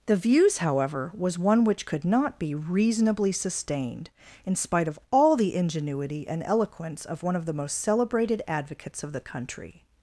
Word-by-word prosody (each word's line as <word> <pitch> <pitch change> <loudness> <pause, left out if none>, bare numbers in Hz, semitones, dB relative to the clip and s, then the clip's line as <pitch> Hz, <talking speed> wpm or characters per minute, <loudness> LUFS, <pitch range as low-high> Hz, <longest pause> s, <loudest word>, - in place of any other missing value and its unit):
The 215 - +5
views, 285 - +5
however, 135 -2 -1
was 180 -1 -3
one 210 +6 +5
which 205 -3 +1
could 155 -3 -5
not 245 +11 +1
be 155 -4 -4
reasonably 210 +5 +2
sustained, 160 -7 -4 0.4
in 190 0 -1
spite 170 -2 0
of 155 -1 -6
all 300 +4 +7
the 200 - 0
ingenuity 150 -4 -3
and 160 +1 -5
eloquence 185 -7 -2
of 165 -2 -9
one 180 +1 -1
of 170 -2 -3
the 165 - -4
most 145 -1 -3
celebrated 230 +1 +1
advocates 150 -2 -6
of 145 - -9
the 130 - -6
country. 125 0 -11
175 Hz, 175 wpm, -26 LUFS, 150-215 Hz, 0.4 s, all